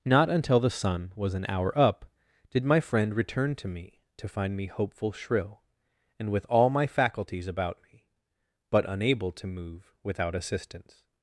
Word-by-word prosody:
Not 135 Hz, +5 st, +6 dB
until 140 Hz, -8 st, +4 dB
the 130 Hz, +1 st, +3 dB
sun 90 Hz, -4 st, -3 dB
was 100 Hz, -2 st, -3 dB
an 95 Hz, 0 st, -4 dB
hour 95 Hz, +5 st, -1 dB
up 135 Hz, -8 st, +5 dB, 0.5 s
did 130 Hz, -1 st, +1 dB
my 150 Hz, +4 st, +6 dB
friend 110 Hz, -8 st, +1 dB
return 130 Hz, +5 st, 0 dB
to -, -, -10 dB
me 90 Hz, +1 st, -11 dB, 0.2 s
to -, -, -9 dB
find 100 Hz, 0 st, -3 dB
me 100 Hz, 0 st, -5 dB
hopeful 105 Hz, +3 st, -4 dB
shrill, 105 Hz, +1 st, -3 dB, 0.6 s
and 110 Hz, -2 st, -5 dB
with 100 Hz, -2 st, -1 dB
all 120 Hz, +1 st, +7 dB
my 145 Hz, +2 st, +2 dB
faculties 110 Hz, -9 st, -1 dB
about 90 Hz, -2 st, -4 dB
me, -, -, -32 dB, 0.6 s
but -, -, +4 dB
unable 105 Hz, 0 st, +1 dB
to 100 Hz, -, -11 dB
move 90 Hz, 0 st, -11 dB
without 95 Hz, -4 st, -3 dB
assistance. -, -, -7 dB
105 Hz, 170 wpm, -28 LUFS, 95-130 Hz, 0.6 s, all